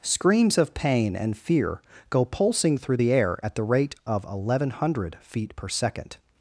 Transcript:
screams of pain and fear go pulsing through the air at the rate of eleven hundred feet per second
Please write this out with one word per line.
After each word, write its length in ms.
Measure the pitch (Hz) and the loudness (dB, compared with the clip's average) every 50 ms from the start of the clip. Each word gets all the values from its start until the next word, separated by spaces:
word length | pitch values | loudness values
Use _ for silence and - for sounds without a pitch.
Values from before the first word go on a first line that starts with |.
screams 560 | - - - - - 180 208 226 233 214 - | -2 -4 -4 2 4 4 4 6 4 4 4
of 160 | 180 156 - _ | 2 2 0 _
pain 420 | - - 143 131 120 110 104 90 | -4 0 2 2 2 2 0 -2
and 220 | 95 104 113 104 | -2 -4 -4 -4
fear 440 | - - - 170 151 104 82 - - _ _ - - - _ | -4 -2 0 2 2 2 0 -4 -8 _ _ -20 -20 -12 _
go 160 | - 131 127 | 0 0 0
pulsing 520 | - - - 196 214 233 - - 165 147 | 0 0 0 0 0 2 0 0 0 0
through 200 | 131 - - 131 | 0 -2 -2 0
the 160 | 120 120 117 | 0 2 2
air 260 | 127 135 107 90 87 - - | 4 2 2 2 0 -2 -6
at 120 | 107 - | -6 -4
the 80 | - 110 | -4 -2
rate 320 | 107 123 131 143 139 - _ _ | 2 2 2 0 -2 -6 _ _
of 180 | 117 110 101 - | -4 -4 -4 -4
eleven 460 | - 101 98 95 110 127 135 143 135 | -6 -8 -6 -2 0 0 0 0 -2
hundred 480 | 117 - 151 156 160 117 92 82 - - | -2 -2 -2 -2 0 -2 -4 -6 -8 -12
feet 360 | - - - 120 110 - - | -20 -8 -6 -6 -6 -6 -10
per 140 | - - 92 | -12 -10 -8
second 480 | - - 123 113 - 135 123 - - - _ _ _ _ | -4 -2 -2 -2 -4 -6 -14 -14 -18 -20 _ _ _ _